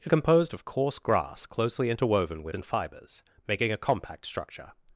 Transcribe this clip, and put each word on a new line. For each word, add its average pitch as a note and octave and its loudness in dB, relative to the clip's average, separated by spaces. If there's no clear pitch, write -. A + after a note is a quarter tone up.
It F3 0
composed E3 4
of - -12
coarse C3+ -2
grass F2 0
closely A#2 -2
interwoven G2 2
with D#2+ -8
and F#2 -6
fibers, - -6
making G#2+ 0
a G2+ -2
compact - -2
structure. - -10